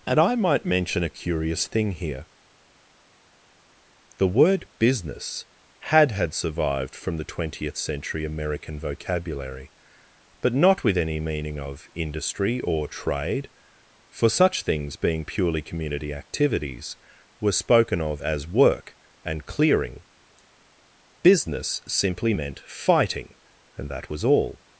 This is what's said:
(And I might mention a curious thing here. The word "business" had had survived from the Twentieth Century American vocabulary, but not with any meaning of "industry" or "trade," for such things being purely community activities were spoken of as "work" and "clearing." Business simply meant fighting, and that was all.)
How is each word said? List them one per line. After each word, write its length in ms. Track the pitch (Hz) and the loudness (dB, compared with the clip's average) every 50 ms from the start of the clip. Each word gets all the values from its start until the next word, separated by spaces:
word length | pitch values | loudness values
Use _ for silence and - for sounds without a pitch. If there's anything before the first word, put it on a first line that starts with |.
| _ | _
(And 140 | 120 131 151 | 2 4 4
I 160 | 165 214 247 | 4 4 4
might 300 | 240 202 180 147 - - | 2 2 4 2 2 2
mention 380 | 90 90 92 90 - - 90 87 | 2 2 2 2 0 0 0 0
a 120 | 80 - | -2 -4
curious 520 | - - 87 85 80 80 80 82 - - | -4 -2 -2 0 0 0 0 -2 -2 -4
thing 240 | - - 113 107 104 | -2 0 0 0 0
here. 360 | 90 73 87 78 69 65 - _ _ _ _ _ _ _ _ _ _ _ _ _ _ _ _ _ _ _ _ _ _ _ _ _ _ _ _ _ _ _ _ _ _ _ _ _ - | -2 -4 -4 -6 -6 -6 -10 _ _ _ _ _ _ _ _ _ _ _ _ _ _ _ _ _ _ _ _ _ _ _ _ _ _ _ _ _ _ _ _ _ _ _ _ _ -2
The 100 | - 95 | 0 0
word 420 | 92 92 117 151 185 196 180 - - _ | 2 6 6 6 6 4 0 -2 -10 _
"business" 680 | _ 113 120 135 110 85 76 55 - - - - - - _ _ _ _ _ _ _ - | _ 2 2 2 2 -4 -8 -8 -8 -10 -10 -10 -12 -12 _ _ _ _ _ _ _ -4
had 260 | - 156 160 156 131 | 2 6 6 6 4
had 200 | 107 101 92 80 | 2 -2 -2 -2
survived 640 | - - - 82 78 80 78 71 69 67 67 65 - | -2 -4 -4 -4 -2 0 0 0 0 -2 -4 -6 -8
from 240 | - - - 85 | -6 -4 -4 -4
the 60 | 80 78 | -4 -6
Twentieth 520 | - - - 85 78 78 - 78 73 - | -6 -6 -6 -6 -6 -4 -6 -6 -6 -6
Century 480 | - - - 76 71 71 - - 80 78 | -6 -6 -4 -6 -6 -6 -6 -6 -4 -4
American 560 | 76 78 80 76 76 76 73 - - 78 73 | -4 -4 -4 -2 -4 -4 -4 -6 -8 -8 -6
vocabulary, 920 | 78 76 71 - - - 90 87 87 85 76 69 67 65 65 65 67 - _ _ _ - - _ - _ _ _ _ _ _ _ | -4 -6 -6 -6 -4 -4 -4 -2 -2 -4 -6 -6 -6 -8 -10 -12 -14 -16 _ _ _ -20 -20 _ -20 _ _ _ _ _ _ _
but 120 | - 127 117 | -2 0 2
not 300 | 135 165 190 190 - - | 4 4 4 4 4 2
with 120 | 113 92 | 2 2
any 240 | 90 80 80 78 78 | 2 2 0 -2 -2
meaning 380 | 78 80 78 76 76 76 76 | -2 -2 -4 -4 -4 -4 -6
of 300 | 73 71 69 69 69 - - _ | -6 -6 -8 -10 -12 -16 -14 _
"industry" 640 | 82 82 78 71 78 - - - - 98 107 120 127 | -6 -4 -4 -4 -6 -6 -6 -4 -2 -2 -2 -2 -2
or 280 | - 87 82 78 76 | -2 0 0 0 -2
"trade," 600 | 71 - - - 80 73 69 73 82 107 139 139 - _ _ _ _ _ _ _ _ _ _ _ _ | -4 -8 -6 -4 -2 -2 -2 -2 -2 -2 -4 -4 -8 _ _ _ _ _ _ _ _ _ _ _ _
for 200 | - - 117 113 | -2 2 2 2
such 320 | - - 180 185 - - | 6 6 4 4 4 0
things 340 | - - 82 76 73 73 - | -2 -2 0 0 -2 -6 -6
being 300 | - - 87 80 80 78 | -2 0 0 0 0 -4
purely 360 | - - - 92 85 80 78 | -4 0 0 2 2 2 0
community 520 | 76 - - 80 80 76 73 71 76 73 71 | -4 -4 -6 -4 -4 -4 -4 -4 -4 -6 -6
activities 840 | 71 - _ - - 147 143 120 82 76 69 64 58 - - - _ _ - - - _ _ _ _ | -8 -8 _ -2 0 0 2 2 -2 -2 -4 -8 -10 -12 -14 -14 _ _ -20 -20 -20 _ _ _ _
were 180 | 110 104 95 | 0 0 0
spoken 420 | - - - 120 117 113 - 104 87 | 0 2 4 4 4 6 4 0 -2
of 220 | 80 76 76 73 | 0 -2 -4 -2
as 260 | 69 78 78 73 73 | -2 -2 -2 -2 -4
"work" 520 | 82 87 117 139 113 71 64 - - - _ _ _ _ _ _ | -2 4 6 6 6 4 2 -6 -18 -20 _ _ _ _ _ _
and 220 | 85 80 78 - | -6 -6 -6 -6
"clearing." 580 | - - - 151 160 123 80 69 60 64 67 - _ _ _ _ _ _ _ _ _ _ _ _ _ _ _ _ _ _ _ _ _ _ _ - | -8 -2 0 2 2 2 2 0 -4 -8 -14 -18 _ _ _ _ _ _ _ _ _ _ _ _ _ _ _ _ _ _ _ _ _ _ _ 6
Business 560 | 175 196 175 - 85 73 64 65 - - - - | 6 6 6 2 -4 -6 -4 -6 -6 -8 -8 -8
simply 460 | - - - - 95 90 - 117 117 | -6 -4 -2 -2 -2 -2 0 0 0
meant 300 | 107 85 71 71 69 - | 0 0 -2 -6 -8 -12
fighting, 760 | - - - - - - 175 156 120 - - - - - - _ _ _ _ _ _ _ _ | -16 -16 -16 -2 2 4 4 4 2 0 -2 -8 -10 -12 -20 _ _ _ _ _ _ _ _
and 140 | - 76 71 | -10 -8 -6
that 180 | 67 67 - - | -8 -8 -6 -6
was 160 | 76 73 101 | -6 -2 2
all.) 380 | 127 143 120 73 62 62 - _ _ _ | 4 4 4 2 -2 -6 -12 _ _ _